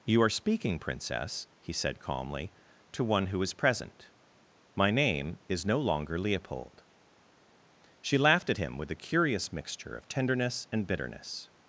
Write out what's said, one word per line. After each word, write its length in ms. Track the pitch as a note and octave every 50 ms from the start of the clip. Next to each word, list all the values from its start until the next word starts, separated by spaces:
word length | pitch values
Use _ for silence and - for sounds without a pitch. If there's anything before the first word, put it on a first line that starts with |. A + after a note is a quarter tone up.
| _
"You 180 | B2+ A2+ A#2
are 80 | A2+ A2
speaking, 500 | - - - G#3 A3+ A3 - A#2 F2 D2
Princess," 680 | - - B1+ - - - B1+ A1+ C2+ - - - - _ _ _
he 140 | - - E2+
said 260 | - - C#2+ C2+ -
calmly, 520 | - - C#2+ B1+ C2 C#2 C#2+ C#2 D#2 G2+ - - - - - - _ _
"to 120 | - - B2+
one 240 | A2 A2 G2 F#2+
who 140 | F#2 G2+ F#2
is 120 | F#2+ F#2 -
present. 560 | - - C3+ A#2+ - - - - - - - _ _ _ _ _ _ _ _ _ _ _ _ _
My 140 | G2 G2 G2+
name 500 | G#2+ C3+ D3 B2+ E2 C#2+ C#2 D#2+ E2+ - -
is 180 | - F#2+ E2+ E2
no 140 | G2 A2 D3
longer 380 | D3 G#2 D#2 D2+ D2+ D2 E2
Leopold." 680 | E2+ F#2+ G#2 G2+ E2+ - - D2 B1+ B1 - - - - _ _ _ _ _ _ _ _ _ _ _ _ _ _ _ _ _ _ _ - - _ _
She 160 | - - C#3+
laughed 320 | C3+ C#3 D3+ D#3+ F3+ - -
at 80 | F3
him 220 | A2 F2 C2+ B1 C#2
with 120 | D#2 -
a 60 | -
curious 560 | - - - D#3 E3 E3+ D3+ A#2 F#2 - -
mixture 420 | - D#2+ D2+ - - - - - -
of 140 | - - _
tenderness 600 | - C3+ C3 B2+ C3 B2 B2 B2 B2 - - -
and 140 | - A2 G2+
bitterness. 640 | F2+ F#2+ D2+ C2+ B1 A1 - - - - - - - _ _ _